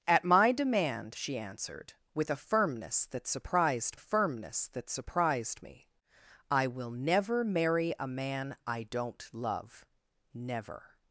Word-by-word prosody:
At 170 0 +7
my 185 +6 +9
demand 185 - 0
she 140 -3 -4
answered, 100 -4 -8 0.2
with 155 0 -1
a 145 - +1
firmness 150 - +1
that - - -8
surprised 155 -10 +1
firmness 190 - 0
that - - -9
surprised 155 -10 0
me, - - -19 0.6
"I 135 -2 +4
will 125 -1 -7
never 195 - +2
marry 165 -4 +2
a - - -5
man 135 +1 -4
I 115 -1 -3
don't 120 0 -6
love - - -6 0.5
never." 120 -2 -9
140 Hz, 130 wpm, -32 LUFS, 120-180 Hz, 0.6 s, my